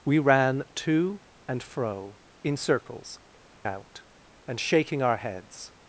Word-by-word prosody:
We 145 +2 +4
ran 135 -1 +5
to 175 +5 +1 0.3
and 130 -3 -4
fro 105 -6 -6 0.3
in 145 -2 0
circles, - - -2 0.4
out - - -8 0.5
and 125 -3 -6
shaking 155 -3 +2
our 120 -2 +4
heads. 100 -5 -10
135 Hz, 120 wpm, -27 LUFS, 115-155 Hz, 0.5 s, ran